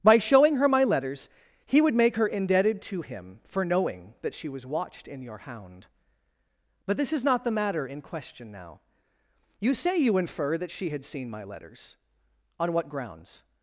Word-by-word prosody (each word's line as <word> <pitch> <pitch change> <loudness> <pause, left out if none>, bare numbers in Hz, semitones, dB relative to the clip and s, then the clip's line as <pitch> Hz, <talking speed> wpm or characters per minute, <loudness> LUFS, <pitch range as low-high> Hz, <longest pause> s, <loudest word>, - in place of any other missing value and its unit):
By 220 +2 +10
showing 270 +7 +6
her 280 +1 +4
my 265 -1 +4
letters, 135 - -1 0.4
he 290 +3 +5
would 310 0 +3
make 235 -1 +4
her 220 -1 +2
indebted 195 +1 +1
to 185 -4 -6
him 100 - -14
for 195 0 -3
knowing 145 - -2
that - - -5
she 155 - -8
was 135 -2 -10
watched 155 +7 -6
in 140 -2 -12
your 110 -4 -12
hound. 95 -5 -15 1.0
But 200 - -1
this 290 +2 -1
is 295 -5 -1
not 255 -3 +2
the 240 - -1
matter 205 -9 -1
in 140 +3 -10
question 130 -7 -12
now. 90 -6 -16 0.8
You 245 +6 +2
say 355 +7 -1
you 240 - +3
infer 165 -3 -2
that 175 0 -7
she 180 -1 -5
had 145 -3 -7
seen 135 -3 -8
my 105 -1 -10
letters. 100 0 -16 0.6
On 170 0 -1
what 170 -3 -1
grounds?" 110 - -11
170 Hz, 190 wpm, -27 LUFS, -, 1.0 s, By